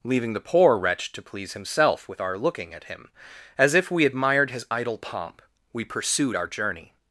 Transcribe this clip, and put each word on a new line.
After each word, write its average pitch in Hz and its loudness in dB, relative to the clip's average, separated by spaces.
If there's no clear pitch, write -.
Leaving 117 -2
the 104 -4
poor 170 6
wretch 90 -2
to - -14
please 98 -12
himself 104 0
with 95 -12
our 92 -4
looking 101 -4
at 80 -16
him, - -16
as 143 4
if 180 2
we 175 2
admired 135 2
his 120 -10
idle 117 -4
pomp, - -10
we 117 -6
pursued 117 -2
our 87 -2
journey. 92 -8